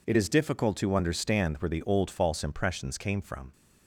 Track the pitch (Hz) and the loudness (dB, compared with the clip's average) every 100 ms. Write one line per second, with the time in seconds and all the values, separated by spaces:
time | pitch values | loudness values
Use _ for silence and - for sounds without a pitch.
0 | - 113 101 151 151 135 117 95 104 98 | 4 2 4 2 2 0 0 2 2 2
1 | 87 85 - 107 85 76 87 80 98 98 | 2 -2 0 2 2 0 -2 -2 2 2
2 | 92 - 87 78 76 - 98 - 67 - | 0 0 0 0 -6 -2 -4 -4 -8 -6
3 | 101 98 - - 65 _ _ _ | -4 -4 -6 -12 -12 _ _ _